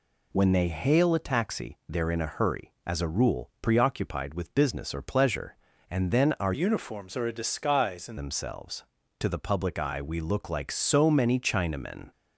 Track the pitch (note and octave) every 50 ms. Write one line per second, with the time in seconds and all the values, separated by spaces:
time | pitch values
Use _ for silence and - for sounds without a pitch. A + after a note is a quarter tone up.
0 | _ _ _ _ _ _ - F#2+ G2 F#2+ F#2 F#2 F2 E2+ D#2+ D#2 - C3+ D3+ E3
1 | F3 F3 E3 D#3 - - C#3 A#2+ A2 - - - A#1 A#1 - _ _ - D#2+ E2+
2 | E2 E2 E2+ E2 D#2+ D2+ - - A2+ F#2 C#2 - - - _ _ _ - F2+ E2
3 | F2 D#2+ D#2+ G2 B2+ A#2+ D2+ B1 A#1+ _ _ _ - A#2 A2+ A#2 A#2+ C3+ - -
4 | F#2+ - - C#2 C2+ C#2+ D2+ E2+ E2+ - _ C3+ D3 B2+ - C#2 - - - C#2
5 | - - - C3 C#3 C3 - - G1+ - - _ _ _ _ _ _ _ - F#2+
6 | F#2 F2+ G2 B2 C#3 D3+ D3 _ G2+ F#2+ F#2+ C3 E3+ G#3 A3+ - - - A2+ G#2
7 | F#2+ F#2 - B2+ A#2+ A#2 A2+ A#2 A2+ - - - - D3 C#3+ C#3 B2 G2+ F2+ F2+
8 | - - A2+ D2+ C#2+ C#2+ - - - A#1+ - - - - - - - _ _ _
9 | _ _ _ _ - G2 D#2+ D#2+ - - G#2 F2+ F#2+ F2+ - E2+ D2+ C#2+ C#2+ C#2+
10 | C#2+ D2 E2 E2 D#2+ D#2+ E2 - - - D#2 D2 C#2+ - - - - - - C#3+
11 | D3+ D#3+ D#3 C#3+ B2 A#2 B2+ B2+ - - - G2+ F2+ E2 D2+ C#2 A#1 G1+ G1+ G1+
12 | G1+ - _ _ _ _ _